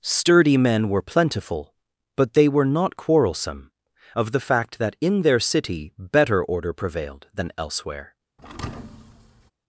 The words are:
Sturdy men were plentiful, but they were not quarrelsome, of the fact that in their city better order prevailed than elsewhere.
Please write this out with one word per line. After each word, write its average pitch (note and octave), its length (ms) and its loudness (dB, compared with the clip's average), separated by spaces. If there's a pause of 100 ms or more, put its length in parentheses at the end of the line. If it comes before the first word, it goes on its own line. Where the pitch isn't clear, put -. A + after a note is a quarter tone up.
Sturdy E3 540 4
men A2+ 320 2
were G2 140 0
plentiful, G2+ 720 -2 (400)
but C3 180 0
they D3+ 160 6
were C#3 160 2
not D#3 320 -2
quarrelsome, E2 720 -2 (460)
of A2+ 160 -2
the C3 80 -2
fact A#2+ 400 -2
that G#2+ 220 -2
in F#3+ 220 0
their C3 180 4
city F2+ 580 -4
better G#2+ 420 2
order F2 300 -4
prevailed D#2 640 -8
than F2 240 -6
elsewhere. D2 580 -10 (1500)